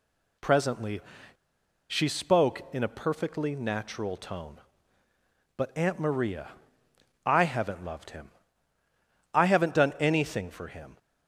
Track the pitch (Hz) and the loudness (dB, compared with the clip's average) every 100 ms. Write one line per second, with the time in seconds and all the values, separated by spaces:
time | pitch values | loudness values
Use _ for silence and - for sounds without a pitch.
0 | _ _ _ _ - 143 135 113 107 104 | _ _ _ _ 2 4 4 -4 -6 -6
1 | - - - _ _ _ _ _ _ - | -10 -20 -20 _ _ _ _ _ _ -2
2 | 151 - - 180 135 - - 135 113 - | -2 -2 4 4 6 0 -10 -4 -4 -2
3 | 160 151 165 - 151 143 113 107 - - | -4 -2 -6 -4 -4 -4 -4 -4 -6 -6
4 | 104 90 - 92 78 76 _ _ _ _ | -6 -6 -10 -10 -10 -18 _ _ _ _
5 | _ _ _ _ _ - 131 151 175 180 | _ _ _ _ _ -6 -6 0 -2 0
6 | 156 135 117 85 69 - _ _ _ _ | -2 0 -2 -4 -10 -18 _ _ _ _
7 | _ _ - 151 175 123 104 90 90 80 | _ _ 2 4 4 0 -4 -6 -10 -10
8 | - - 71 _ _ _ _ _ _ _ | -12 -16 -16 _ _ _ _ _ _ _
9 | _ _ _ 151 180 190 165 151 143 - | _ _ _ 4 6 6 4 4 2 4
10 | 151 160 143 113 90 - 85 82 73 - | 2 2 0 -4 -8 -12 -14 -12 -16 -20
11 | _ _ | _ _